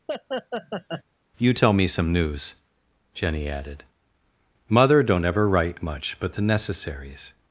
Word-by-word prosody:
You 125 Hz, +2 st, +4 dB
tell 120 Hz, -3 st, +4 dB
me 95 Hz, -2 st, +3 dB
some 85 Hz, -2 st, 0 dB
news," 75 Hz, -5 st, -2 dB, 0.6 s
Jenny 75 Hz, -4 st, -3 dB
added. 70 Hz, 0 st, -10 dB, 0.8 s
"Mother 135 Hz, +6 st, +7 dB
don't 90 Hz, -9 st, +1 dB
ever 105 Hz, +4 st, +2 dB
write 85 Hz, -3 st, 0 dB
much 80 Hz, -5 st, -6 dB
but -, -, -5 dB
the -, -, -5 dB
necessaries." 85 Hz, -10 st, -3 dB
90 Hz, 120 wpm, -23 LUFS, 75-105 Hz, 0.8 s, Mother